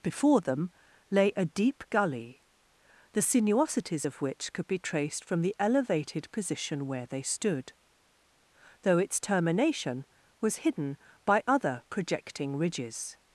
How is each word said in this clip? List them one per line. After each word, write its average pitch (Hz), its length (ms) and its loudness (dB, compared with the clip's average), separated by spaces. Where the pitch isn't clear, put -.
Before 262 400 4
them 151 300 -2
lay 196 260 4
a 196 100 0
deep 214 440 0
gully, 127 540 -2
the 214 80 2
sinuosities 214 840 2
of - 180 -4
which - 320 -6
could 170 140 -6
be 190 100 -2
traced 151 480 -4
from 175 160 0
the 180 180 0
elevated 202 720 0
position 147 560 -4
where 131 180 -6
they 135 160 -6
stood, 143 520 -4
though 180 140 6
its - 220 0
termination 170 840 0
was 220 160 0
hidden 139 420 -2
by 208 220 4
other 175 420 0
projecting 151 680 -4
ridges. 143 600 -4